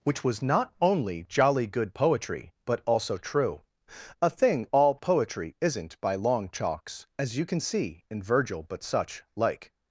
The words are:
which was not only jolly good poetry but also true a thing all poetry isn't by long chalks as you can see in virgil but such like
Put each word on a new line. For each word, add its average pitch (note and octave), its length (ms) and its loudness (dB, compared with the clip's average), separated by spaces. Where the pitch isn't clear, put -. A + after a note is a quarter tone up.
which C#3+ 200 -2
was A#2+ 180 0
not E3 400 0
only A2 480 0
jolly C3+ 380 4
good G#2+ 280 -2
poetry F#2+ 600 -2
but A#2+ 220 -2
also A2+ 300 0
true A#2 440 -2
a E3+ 80 4
thing D#3+ 420 2
all C#3 240 6
poetry A2+ 680 -2
isn't A2+ 400 -4
by G2 140 0
long G#2 360 -2
chalks - 560 -6
as A#2+ 180 -4
you E3 100 -2
can E3+ 160 -2
see G#2 500 -4
in G#2+ 120 -8
virgil G#2 400 0
but F2+ 200 -12
such - 400 -4
like G#2 340 -2